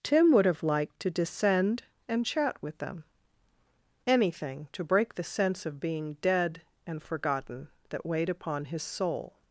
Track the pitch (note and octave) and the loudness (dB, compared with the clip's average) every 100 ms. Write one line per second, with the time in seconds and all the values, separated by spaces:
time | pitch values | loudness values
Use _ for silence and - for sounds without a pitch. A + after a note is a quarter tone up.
0 | - D4+ E4+ B3 F#3 D#3+ D#3 D3+ D3+ _ | 4 6 8 8 6 2 0 0 -2 _
1 | F#3+ E3+ E3+ - G#3 F#3 G3 A#3+ - _ | -4 -2 -2 0 2 4 2 -2 -8 _
2 | - A#3 A#3 D#4 D4 - D3 - - E3 | -4 -4 -2 -2 -2 -4 -12 -8 -10 -10
3 | - _ _ _ _ _ _ _ _ _ | -16 _ _ _ _ _ _ _ _ _
4 | - B3+ F#3+ - C#3+ C#3 D3+ - D#3 F#3+ | 2 4 4 0 -8 -8 -12 -10 2 2
5 | A3+ - E3+ - F#3+ F#3 D#3+ C#3+ E3 D#3 | 2 -6 -6 -2 -2 -2 -6 -6 -4 -4
6 | D#3 D3 F#3 F#3 F3 E3 _ _ - D#3 | -6 -2 0 2 0 -4 _ _ -10 -10
7 | - D#3+ D3+ C#3 - B2 C#3+ _ _ D3+ | -6 -4 -2 -2 -4 -12 -14 _ _ -8
8 | E3 D#3+ E3 F3+ E3+ D3 C#3 D#3+ - - | -4 -2 -2 -4 -4 -6 -6 -8 -8 -4
9 | F#3 B2+ A#2+ _ _ | -4 -4 -8 _ _